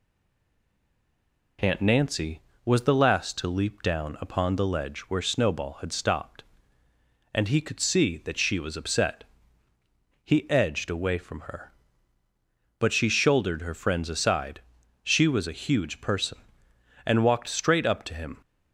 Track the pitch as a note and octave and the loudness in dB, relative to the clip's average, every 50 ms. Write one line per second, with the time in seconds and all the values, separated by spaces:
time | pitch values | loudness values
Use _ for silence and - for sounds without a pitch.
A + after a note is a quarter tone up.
0 | _ _ _ _ _ _ _ _ _ _ _ _ _ _ _ _ _ _ _ _ | _ _ _ _ _ _ _ _ _ _ _ _ _ _ _ _ _ _ _ _
1 | _ _ _ _ _ _ _ _ _ _ _ - - G2 F2+ - G2 G#2 A2+ C3+ | _ _ _ _ _ _ _ _ _ _ _ 0 0 0 2 2 2 4 4 4
2 | D3 C3+ - - D#2+ D#2+ D#2+ - _ _ _ _ _ A#2 B2 A#2+ B2 - C#3 C3+ | 2 0 -2 -6 -6 -6 -8 -12 _ _ _ _ _ 2 2 4 4 4 4 6
3 | C#3 B2+ G#2+ F2 - - - - - F2+ F2+ F#2+ G2 G#2+ - _ - F#2 E2 D#2+ | 6 6 4 2 0 -6 -8 -6 -4 -2 0 0 0 -2 -4 _ -2 -2 0 0
4 | D2+ D2+ - - F#2 - - F#2+ F2+ F2+ F#2+ F#2 G2 F#2+ F2+ D#2+ C#2 C#2 D2 - | -4 -6 -8 -10 -12 -4 -2 0 0 0 2 0 0 0 0 -2 -4 -6 -10 -12
5 | - _ F#2 F#2 - - - - A#2+ G#2+ E2+ D2 C#2 C#2 - - - E2 - - | -8 _ -4 -2 -2 -2 0 2 0 0 0 -2 -8 -8 -8 -12 -10 -8 -8 -4
6 | - G2+ F2+ D2+ - - _ - - _ _ _ _ _ _ _ _ _ _ _ | 0 0 -2 -2 -4 -12 _ -20 -20 _ _ _ _ _ _ _ _ _ _ _
7 | _ _ _ _ _ _ - - G#2 G2 C#3 D#3 D3+ - A#2+ - - - - F#3+ | _ _ _ _ _ _ -2 -2 0 2 0 0 0 -2 -8 -4 -4 0 2 2
8 | D#3 F#2+ E2 D#2 - E2 E2 - - - G2 F2 D2 D#2+ D#2+ E2 D#2 - - - | 2 2 0 -6 -8 -8 -4 -2 -2 -2 -2 -2 -4 -6 -8 -8 -6 -2 0 0
9 | G2+ - - _ - _ _ _ _ _ _ _ _ _ _ _ _ _ _ _ | 0 0 -2 _ -20 _ _ _ _ _ _ _ _ _ _ _ _ _ _ _
10 | _ _ _ _ _ - D3+ D#3 - - D3+ C3+ G#2+ D#2+ D2 - - - F2 E2+ | _ _ _ _ _ 2 2 2 2 2 2 2 2 2 -2 -6 -6 -6 -6 -2
11 | F#2 F#2 F2+ F2 - - E2+ D#2 - - - - - - _ _ _ _ _ _ | 0 -2 -2 -2 -4 -10 -14 -12 -12 -14 -14 -14 -16 -18 _ _ _ _ _ _
12 | _ _ _ _ _ _ _ _ _ _ _ _ _ _ _ _ A#2 A2 - - | _ _ _ _ _ _ _ _ _ _ _ _ _ _ _ _ 0 0 2 2
13 | B2 A2 - - - D3+ C#3+ C3+ F#2+ F#2+ E2+ E2 E2+ E2+ D#2+ - - G#2 F2+ E2+ | 2 2 2 4 4 4 4 4 2 0 -4 -4 -6 -8 -10 -2 0 0 0 0
14 | E2 E2 D#2+ - - A2 F#2+ D#2 C2+ C#2 D2 - _ _ _ _ _ _ _ _ | -2 -4 -4 0 0 2 0 0 -2 -8 -14 -16 _ _ _ _ _ _ _ _
15 | _ - - - D#3 D#3+ C3+ G#2+ E2+ E2 D#2 - - - C#3+ A2 E2 D2 - - | _ -2 2 4 4 4 4 0 -2 -2 -10 -10 -2 0 0 0 0 -2 -8 -8
16 | - - G#2 F#2+ - - - - - _ _ _ _ _ _ _ _ _ _ - | -4 -2 -2 -2 -2 -6 -8 -16 -20 _ _ _ _ _ _ _ _ _ _ -8
17 | - - A2+ A2+ A2+ A#2 A#2+ A#2 - - - - - - E3 E3 C3+ A#2+ G2+ - | -2 2 2 4 4 4 2 2 -2 -8 -8 -2 0 2 2 2 2 0 -2 -2
18 | - - E2+ E2 D#2+ C#2+ C2+ - _ _ _ _ _ _ | -4 -12 -10 -10 -10 -10 -12 -14 _ _ _ _ _ _